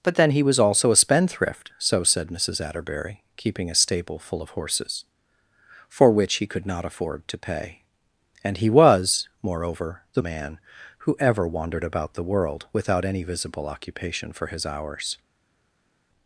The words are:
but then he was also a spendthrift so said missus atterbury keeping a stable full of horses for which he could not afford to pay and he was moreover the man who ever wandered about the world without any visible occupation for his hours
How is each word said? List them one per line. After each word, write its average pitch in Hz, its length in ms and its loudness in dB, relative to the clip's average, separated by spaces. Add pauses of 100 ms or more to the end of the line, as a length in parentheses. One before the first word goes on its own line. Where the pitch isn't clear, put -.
but 175 120 0
then 156 160 6
he 143 120 2
was 135 160 4
also 104 320 4
a 107 40 4
spendthrift - 800 2
so - 260 0
said 85 280 0
missus 85 300 -4
atterbury 78 600 -8 (160)
keeping 98 320 -4
a 82 60 -6
stable 85 420 0
full 82 240 -8
of 80 100 -12
horses - 540 -6 (840)
for 135 220 6
which 104 240 2
he 104 120 -4
could 95 180 -8
not 87 200 -6
afford 80 420 -8
to - 100 -10
pay - 460 -10 (600)
and 98 100 -2
he 110 140 0
was 110 580 6 (160)
moreover 85 600 -4 (100)
the 131 80 2
man 80 400 -8 (380)
who - 200 -2
ever 107 300 2
wandered 82 340 -4
about 80 320 -4
the 87 80 -6
world 87 500 -2
without 95 320 0
any 95 200 -4
visible 82 420 -6
occupation 78 680 -10
for 80 140 -8
his 80 180 -8
hours 73 540 -8 (1080)